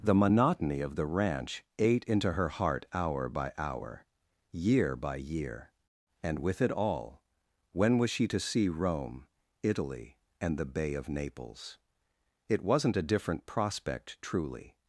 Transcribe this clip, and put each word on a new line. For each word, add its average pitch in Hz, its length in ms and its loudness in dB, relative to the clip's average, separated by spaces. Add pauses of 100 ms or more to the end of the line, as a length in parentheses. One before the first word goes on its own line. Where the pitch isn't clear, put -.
The 104 120 6
monotony 101 640 6
of 69 140 -4
the 80 100 0
ranch 80 580 0 (140)
ate 117 280 4
into 104 260 2
her 82 180 0
heart 76 420 -2
hour 73 380 -2
by 69 260 -4
hour, 65 520 -8 (460)
year 87 420 2
by 67 220 -6
year. 69 560 -8 (500)
And 82 160 -2
with 90 220 -2
it 123 100 2
all, 71 500 -4 (520)
when 110 240 4
was 120 120 2
she 110 200 0
to 101 120 0
see 101 300 0
Rome, 76 560 -4 (380)
Italy, 67 540 -4 (240)
and 82 160 0
the 78 80 -4
Bay 71 300 -2
of 69 120 -6
Naples? 71 720 -8 (720)
It 107 120 2
wasn't 117 360 2
a 90 60 2
different 90 440 0
prospect - 760 -4
truly. 69 540 -6 (140)